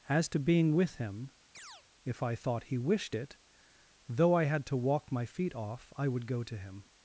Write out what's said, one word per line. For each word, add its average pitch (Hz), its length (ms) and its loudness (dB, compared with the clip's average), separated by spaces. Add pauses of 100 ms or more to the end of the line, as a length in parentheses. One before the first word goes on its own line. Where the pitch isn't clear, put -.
"As 156 200 2
to 160 100 0
being 160 340 6
with 175 220 2
him, 110 340 -6 (760)
if 131 180 -4
I 117 120 0
thought 117 300 -4
he 131 120 -2
wished 135 400 0
it, 120 220 -8 (720)
though 165 260 4
I 156 160 2
had 151 160 -2
to 135 100 -2
walk 135 320 0
my 120 160 -2
feet 180 300 -4
off, 113 420 -10
I 139 120 0
would 123 180 -2
go 120 160 -4
to 117 140 -8
him." 95 260 -12 (220)